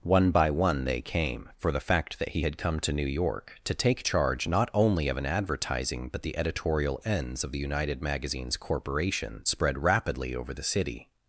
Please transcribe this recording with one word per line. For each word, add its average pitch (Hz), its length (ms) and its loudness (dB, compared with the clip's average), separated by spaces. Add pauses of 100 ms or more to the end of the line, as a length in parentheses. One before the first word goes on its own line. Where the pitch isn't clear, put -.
One 92 280 6
by 80 180 6
one 76 360 2
they 64 140 0
came, 65 580 -2
for - 140 0
the 71 80 0
fact - 420 0
that - 100 -2
he 80 140 -2
had 76 180 -2
come 80 220 -2
to - 120 -2
New 71 140 0
York 69 580 -2
to - 80 -2
take - 320 0
charge 65 460 0
not 87 260 2
only 101 320 4
of 65 100 0
an 69 80 -4
advertising 67 840 -2
but - 140 -8
the - 140 -4
editorial 78 680 0
ends 73 400 -2
of 67 80 -8
the 71 60 -4
United 71 440 -2
Magazines 67 540 -4
Corporation 69 880 -2
spread 69 400 0
rapidly 65 500 0
over 62 180 -6
the 69 100 -8
city. 73 460 -2 (200)